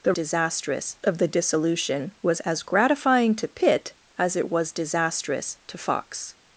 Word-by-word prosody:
The - - +4
disastrous 165 -1 -1
of 195 -5 +1
the 175 - +3
dissolution 165 0 0
was 170 -2 +1
as 165 -3 -2
gratifying 255 +1 +4
to 220 - -4
Pitt 370 - +1 0.2
as 180 0 +1
it - - -1
was 165 -1 0
disastrous 165 0 -2
to - - -12
Fox. - - -4
170 Hz, 145 wpm, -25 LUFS, 165-200 Hz, 0.2 s, The